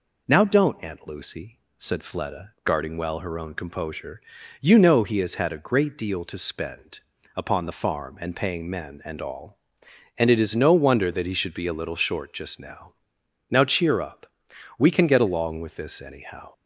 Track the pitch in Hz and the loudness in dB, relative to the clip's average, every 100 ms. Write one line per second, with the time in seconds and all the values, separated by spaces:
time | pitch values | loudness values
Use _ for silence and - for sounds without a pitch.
0 | _ _ - 151 208 202 180 - 82 73 | _ _ 2 4 6 4 4 0 -12 -12
1 | - 73 - - 104 _ _ _ - 87 | -12 -12 -10 -12 -14 _ _ _ -4 -4
2 | - 87 73 71 98 _ - 80 78 82 | -4 -6 -6 -8 -16 _ 0 0 0 -4
3 | 82 80 87 82 80 76 87 92 80 78 | -4 -4 -6 -8 -8 -8 -8 -6 -6 -6
4 | 73 - - - - - 143 226 175 139 | -14 -16 -20 -20 -20 -4 6 8 8 6
5 | 101 104 90 - 85 78 - 127 151 - | 4 0 0 -2 -2 -4 -2 0 0 -4
6 | 107 92 85 98 - - 73 60 - - | -4 -4 -6 -2 -2 -2 -8 -8 -18 -18
7 | _ _ _ - - 98 85 - 101 76 | _ _ _ -10 -2 -2 -2 -4 -2 -2
8 | 67 65 87 87 98 85 82 92 73 71 | -8 -8 -8 -4 -4 -4 -6 -8 -10 -14
9 | - 78 76 65 85 _ _ _ - - | -12 -8 -8 -10 -14 _ _ _ -20 -20
10 | _ - 120 117 107 110 139 175 143 123 | _ 0 4 4 4 4 4 6 4 4
11 | 90 90 90 92 95 82 87 78 80 82 | 2 -2 -2 -4 -4 -4 -4 -4 -6 -4
12 | - 85 71 - 78 - 67 - - _ | -4 -4 -8 -10 -8 -10 -12 -18 -20 _
13 | _ _ _ _ _ 123 135 - 170 107 | _ _ _ _ _ 2 2 2 2 0
14 | 71 - - _ _ - - - 147 175 | -4 -12 -20 _ _ -20 -20 2 4 4
15 | 170 131 107 85 82 80 80 - 76 - | 4 4 4 0 -2 -4 -10 -10 -8 -8
16 | 69 69 - - - _ | -10 -16 -16 -16 -18 _